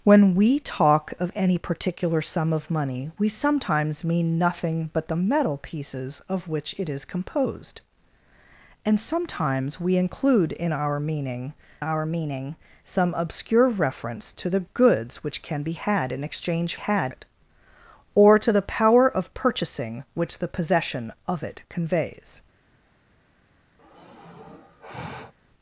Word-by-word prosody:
When 205 -2 +9
we 215 +9 +5
talk 155 - +2
of 180 0 -2
any 185 -3 +2
particular 170 -1 -2
sum 160 -1 -1
of 155 +1 -3
money, 140 -2 -3
we 210 +1 +2
sometimes 185 - 0
mean 165 0 +1
nothing 165 -2 -1
but 160 -1 -2
the 160 - -1
metal 200 - +1
pieces 140 -3 -9
of 190 -1 -4
which 155 -2 -4
it 190 -5 -3
is 140 -1 -6
composed, 225 +10 -4 1.0
and 215 0 +3
sometimes 160 - -2
we 180 +1 +1
include 180 - +2
in 170 0 -3
our 145 -1 -1
meaning 140 -3 -5 0.3
our 155 +1 -2
meaning 150 -3 -5 0.3
some 180 -2 0
obscure 225 +9 +3
reference 130 - -3
to 180 - -5
the 195 -1 0
goods 185 - +3
which 150 -4 -4
can 145 -3 -5
be 160 +2 -4
had 190 -5 -1
in 135 - -6
exchange 165 +2 -2
had 195 -12 -1
it, 130 - -16 0.9
or 210 +1 +10
to 230 - +3
the 205 -2 +3
power 230 +5 +6
of 185 -9 -2
purchasing 140 - -2
which 170 -1 -2
the 175 - -3
possession 165 -9 -1
of 175 -3 -3
it - - -9
conveys. 165 -3 -4
170 Hz, 135 wpm, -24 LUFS, 150-195 Hz, 1.0 s, or